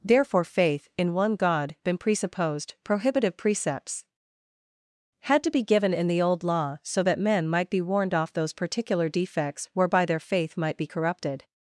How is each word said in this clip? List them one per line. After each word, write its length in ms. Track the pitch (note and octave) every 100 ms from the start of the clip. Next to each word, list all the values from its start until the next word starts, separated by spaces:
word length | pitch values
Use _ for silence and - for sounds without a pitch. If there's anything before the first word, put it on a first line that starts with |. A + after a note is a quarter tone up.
Therefore 400 | F#3+ B3 C#4 F#3
faith 460 | E3+ - F3 D3 _ -
in 160 | F3
one 220 | F3 G#3
God 400 | G#3 F3+ D#3+ C#3+ -
been 140 | F#3 F3
presupposed, 760 | - G#3+ F#3+ - E3 D3 - -
prohibitive 540 | - G#3 A#3+ C4+ G#3 -
precepts 680 | G#3+ G#3 - C#3 - - _ _ _ _ _ _ _ _ _ _ _ _
had 180 | - C#4+
to 80 | D4+
be 100 | C#4
given 320 | G#3+ G#3 G3
in 140 | E3+ F3
the 140 | F3
Old 220 | F3 F3
Law, 360 | F3 E3+ C#3+ C#3+
so 220 | - -
that 160 | F#3 -
men 280 | G#3 G#3 D#3+
might 220 | E3+ F3+
be 120 | F#3+
warned 320 | F3 G3+ F#3+
off 200 | E3+ D#3+
those 200 | - D#3+
particular 540 | - - - A#3 F#3 E3
defects 600 | F3 F#3 - D3 - -
whereby 320 | F#3 F3+ F#3
their 140 | E3+ D#3+
faith 380 | - F#3+ D#3+ -
might 200 | D#3 -
be 100 | D#3
corrupted. 580 | E3+ D#3+ F3 D3+ C3+ _ _